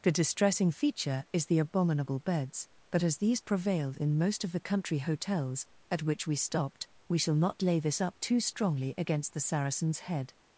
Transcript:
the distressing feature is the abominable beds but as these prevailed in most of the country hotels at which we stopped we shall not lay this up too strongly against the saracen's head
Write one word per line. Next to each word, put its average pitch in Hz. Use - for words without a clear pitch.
the 180
distressing 185
feature 147
is 165
the 160
abominable 151
beds 151
but 175
as 165
these 233
prevailed 175
in 147
most 180
of 170
the 175
country 185
hotels 143
at 156
which 151
we 151
stopped -
we 175
shall 156
not 175
lay 175
this 151
up 180
too 240
strongly 147
against 156
the 151
saracen's 151
head 143